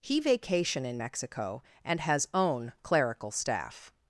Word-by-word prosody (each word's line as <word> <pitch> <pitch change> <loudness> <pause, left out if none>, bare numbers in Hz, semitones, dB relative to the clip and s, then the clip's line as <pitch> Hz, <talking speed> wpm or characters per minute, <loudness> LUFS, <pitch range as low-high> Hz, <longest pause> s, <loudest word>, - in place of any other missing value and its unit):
He 280 +3 +2
vacation 195 - +2
in 120 -1 -5
Mexico 115 -1 -6 0.2
and 170 0 0
has 150 -2 +3
own 140 -11 +1
clerical 115 -3 +2
staff. - - -3
155 Hz, 130 wpm, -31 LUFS, 120-185 Hz, 0.2 s, has